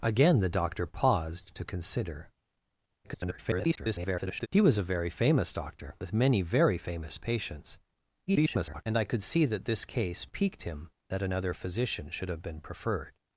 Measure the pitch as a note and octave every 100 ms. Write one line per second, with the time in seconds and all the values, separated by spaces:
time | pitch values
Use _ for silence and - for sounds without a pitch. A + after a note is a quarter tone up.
0 | A#2 G#2+ D#3 C#3 F#2 F2+ E2+ - E2+ -
1 | C3 G2 D#2+ E2+ - - - F#2 - B2+
2 | G#2 D2+ - _ _ _ _ _ _ _
3 | - - F2+ - - F#2 E3 - A2 G#2
4 | F#2 F2+ - - - G3 G3+ G#2 F2+ F2+
5 | E2+ - A#2+ D3+ F2+ - D2 - C#2 -
6 | F2 G#2 C3+ A2+ E2+ A#2+ D3+ F2+ - E2+
7 | D#2+ - - A#2 - D2+ - - _ _
8 | _ _ - G3 D#3 G2+ - - A2+ A2
9 | G#2+ A2+ - E3 C#3+ G#2 - A2+ - -
10 | F#2 F2 - - G3 - - D#2 E2 _
11 | _ F#2+ F#2+ F#2 F#2 F2 F#2 F#2 B2 -
12 | D2+ - F2+ E2 E2 D#2 - - A#2+ F#2+
13 | C#2+ _ _